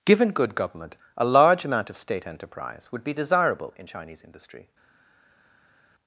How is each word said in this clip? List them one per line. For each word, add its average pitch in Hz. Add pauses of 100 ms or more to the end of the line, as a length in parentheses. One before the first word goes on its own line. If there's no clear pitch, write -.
Given 208
good 120
government, 82 (200)
a -
large 147
amount 131
of 101
State -
enterprise 78
would 120
be 147
desirable 151
in 92
Chinese 80
industry. - (1400)